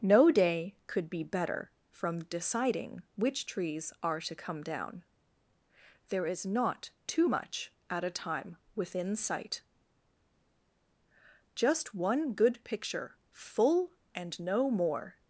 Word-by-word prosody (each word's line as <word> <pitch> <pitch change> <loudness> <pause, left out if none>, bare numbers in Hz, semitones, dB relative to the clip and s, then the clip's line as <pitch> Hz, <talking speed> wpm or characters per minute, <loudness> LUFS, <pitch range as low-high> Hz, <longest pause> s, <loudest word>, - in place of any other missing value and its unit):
No 215 +12 +10
day 175 - +4
could 175 -5 -2
be 170 -3 -3
better 175 0 -2 0.2
from 170 -2 -3
deciding 185 +5 -1
which 265 +6 +1
trees 160 -3 -3
are 165 -2 0
to 165 - -4
come 160 -2 -7
down; 175 +5 -6 1.1
there 190 -2 0
is 180 0 -2
not 215 +6 0
too 330 +1 +4
much - - -2 0.2
at 175 0 -1
a - - 0
time 175 0 -5 0.2
within 190 +1 -2
sight; 215 - -2 1.9
just 300 +4 +3
one 225 - +1
good 235 +3 +4
picture - - -5
full 355 +1 +3 0.2
and 175 -2 -6
no 205 +10 +2
more. 175 -9 0
185 Hz, 120 wpm, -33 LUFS, 170-235 Hz, 1.9 s, No